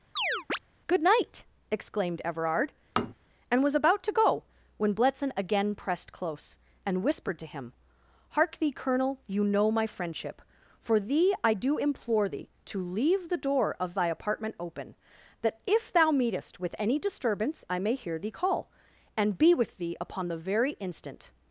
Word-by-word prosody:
"Good 355 -1 +3
night," 420 +6 +4 0.3
exclaimed 200 -5 -2
Everard; 165 - 0 0.8
and 250 +3 +4
was 285 +1 +3
about 360 +6 +4
to 425 - +1
go, 445 0 +4 0.3
when 210 -1 +1
Bletson 265 +4 +2
again 200 +1 +1
pressed 180 -3 -4
close, 160 -5 -6 0.3
and 185 -2 0
whispered 220 - -1
to 160 - -8
him, 135 -5 -11 0.6
"Hark 320 +2 +2
thee, 305 -3 +1
Colonel, 260 +1 0
you 205 +1 0
know 205 +1 +4
my 220 0 +2
friendship 175 -6 -6 0.4
for 220 -2 +3
thee, 305 - +3
I 225 -1 +6
do 265 +9 0
implore 230 -7 +1
thee - - -9 0.2
to 195 - -4
leave 300 - +1
the 355 - +1
door 275 -2 +1
of 180 -1 -3
thy 180 -3 +1
apartment 215 +6 -3
open, 170 0 -9 0.5
that 225 -1 -1
if 440 +1 +2
thou 325 -2 +7
meetest 240 -12 0
with 175 -2 -4
any 230 +7 +2
disturbance, 255 - -1
I 180 - 0
may 210 +6 +1
hear 175 -11 -4
thee 215 +5 -5
call, 370 - -1 0.4
and 210 -2 +1
be 335 +3 +8
with 240 - -1
thee 170 -1 -4
upon 180 +1 -5
the 165 -1 -3
very 210 - +1
instant. 185 - -7
220 Hz, 165 wpm, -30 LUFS, 185-285 Hz, 0.8 s, be